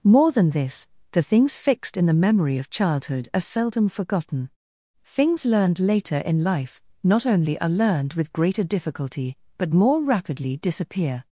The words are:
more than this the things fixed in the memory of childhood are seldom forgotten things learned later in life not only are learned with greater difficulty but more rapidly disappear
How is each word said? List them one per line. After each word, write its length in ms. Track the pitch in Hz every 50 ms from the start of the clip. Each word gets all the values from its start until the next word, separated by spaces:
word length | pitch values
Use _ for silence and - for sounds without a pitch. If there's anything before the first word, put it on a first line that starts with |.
| -
more 280 | 202 214 269 311 330
than 180 | 285 240 180 160
this 380 | 143 151 135 135 - - - _ - - - _
the 100 | - 175
things 340 | 151 - 214 226 262 277 -
fixed 400 | - - 285 247 - - - -
in 120 | 190 175
the 60 | 170 160
memory 440 | 160 175 208 220 202 160 139 135
of 120 | 131 135 _
childhood 600 | - - 208 175 151 143 - - 135 131 123 - -
are 80 | 185
seldom 460 | - - - 226 233 233 - 233 214
forgotten 640 | 196 - - 185 - 208 175 156 _ 143 131 127 - _ _ _ _ _ _ _ _ _ _ _
things 420 | _ - - 285 320 339 320 -
learned 340 | 247 220 208 196 180 170 185
later 380 | 185 196 214 208 - - 156
in 260 | 143 - - 160 160 160
life 380 | 190 185 147 131 127 - - _ - - _ -
not 220 | 180 196 233 -
only 340 | 269 214 175 160 151 151 -
are 100 | - 170
learned 440 | 170 190 226 220 180 147 139 139 160
with 200 | 165 156 - -
greater 300 | 160 160 180 185 - 196
difficulty 720 | 160 208 180 - 156 - - 139 135 - 143 131 127 131 _ - - _
but 160 | - 185 160 151
more 280 | 180 196 247 294 320 302
rapidly 540 | 277 247 190 - - 143 131 135 131 131
disappear 680 | 147 - 190 160 - 160 _ - 190 170 139 127 123 - _ _ _